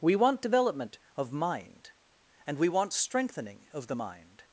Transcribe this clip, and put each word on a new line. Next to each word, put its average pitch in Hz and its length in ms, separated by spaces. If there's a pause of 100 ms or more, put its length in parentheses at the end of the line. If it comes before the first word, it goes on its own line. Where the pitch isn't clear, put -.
We 170 140
want 254 260
development 214 560 (180)
of 131 160
mind 147 600 (560)
and 143 100
we 165 120
want 190 220
strengthening 147 800
of 143 140
the 131 100
mind. 92 600